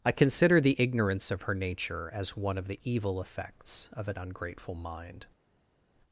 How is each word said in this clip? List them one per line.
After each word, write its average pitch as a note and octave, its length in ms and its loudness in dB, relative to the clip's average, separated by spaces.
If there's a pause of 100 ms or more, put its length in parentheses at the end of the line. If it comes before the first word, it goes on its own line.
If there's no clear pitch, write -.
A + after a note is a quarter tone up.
I - 80 2
consider E3+ 480 6
the C#3 200 6
ignorance A2+ 500 2
of G2 140 -4
her G#2 100 -2
nature F2 600 -4
as G2+ 240 -4
one G2 200 -2
of F#2+ 120 -6
the G#2 140 -6
evil G2+ 360 -2
effects - 760 -8
of G#2 160 -6
an G2 80 -6
ungrateful F2+ 580 -10
mind. E2+ 500 -12 (880)